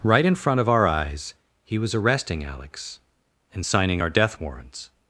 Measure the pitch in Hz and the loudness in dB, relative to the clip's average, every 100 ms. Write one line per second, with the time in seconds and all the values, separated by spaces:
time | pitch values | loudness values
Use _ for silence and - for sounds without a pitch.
0 | 110 117 175 180 147 127 117 117 95 78 | 6 4 4 2 0 2 2 4 4 2
1 | 76 73 - - _ _ _ 110 110 113 | -2 -6 -12 -18 _ _ _ -4 -2 0
2 | 107 135 - 80 71 67 71 - - - | 0 0 -4 -8 -8 -12 -16 -18 -18 -20
3 | _ _ _ _ _ 95 90 104 92 87 | _ _ _ _ _ -10 -2 2 2 0
4 | 85 95 107 - 78 62 62 - - _ | 0 2 2 -2 -12 -12 -18 -20 -20 _